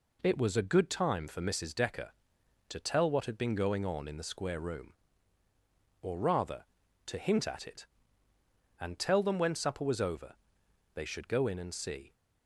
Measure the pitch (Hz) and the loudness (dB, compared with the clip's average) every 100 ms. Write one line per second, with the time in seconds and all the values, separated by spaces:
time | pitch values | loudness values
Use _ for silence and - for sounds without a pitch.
0 | _ _ 180 139 113 104 98 175 185 - | _ _ 0 2 2 2 4 4 4 0
1 | 180 92 76 - 90 - 78 - 120 - | 0 0 -2 -2 -2 -2 -4 0 0 -2
2 | 64 _ _ _ _ _ _ - - 147 | -10 _ _ _ _ _ _ -8 0 2
3 | 165 143 - 110 120 104 98 101 98 78 | 4 2 -2 -2 0 2 2 2 0 -2
4 | 71 76 82 - 92 85 85 78 64 _ | -6 -8 -8 -6 -4 -4 -4 -6 -10 _
5 | _ _ _ _ _ _ _ _ _ _ | _ _ _ _ _ _ _ _ _ _
6 | 92 87 135 165 87 64 - _ _ _ | -6 -2 2 2 0 -6 -10 _ _ _
7 | - - - 208 - - - - - _ | -10 -4 2 2 2 -6 -12 -14 -20 _
8 | _ _ _ _ _ _ _ _ 85 87 | _ _ _ _ _ _ _ _ -8 -4
9 | - 196 202 190 165 160 147 - 139 113 | 4 4 4 2 2 2 -2 0 0 2
10 | 92 78 65 - _ _ _ _ _ - | 2 0 -8 -18 _ _ _ _ _ -8
11 | 76 - 71 120 127 90 87 - - 69 | -6 -6 0 2 2 0 -6 -6 -6 -6
12 | 71 _ _ _ | -10 _ _ _